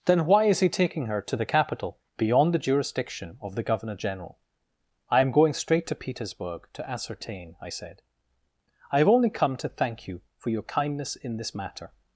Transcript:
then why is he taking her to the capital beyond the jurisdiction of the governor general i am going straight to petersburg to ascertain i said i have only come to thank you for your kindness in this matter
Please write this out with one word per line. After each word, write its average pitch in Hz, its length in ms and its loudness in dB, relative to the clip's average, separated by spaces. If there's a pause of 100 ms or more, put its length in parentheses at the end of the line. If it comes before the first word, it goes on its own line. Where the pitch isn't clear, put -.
then 175 200 4
why 208 200 6
is 208 160 4
he 185 80 4
taking 170 360 0
her 107 160 0
to - 160 -4
the 113 80 0
capital - 540 -2 (180)
beyond 127 380 4
the 147 100 -2
jurisdiction 131 760 -2
of 98 120 -8
the 113 80 -2
governor 110 340 -2
general 95 420 -8 (720)
i 127 100 6
am 135 140 4
going 151 200 6
straight 165 340 0
to 151 80 -4
petersburg 95 800 -8
to - 140 -10
ascertain 95 720 -10
i - 100 -10
said - 340 -14 (880)
i 143 80 2
have 151 100 6
only 240 220 4
come 135 260 0
to 131 120 -6
thank 117 380 -4
you 90 140 -8 (160)
for - 140 -4
your 110 120 0
kindness 143 520 -4
in 117 220 -6
this - 180 -8
matter - 400 -10 (200)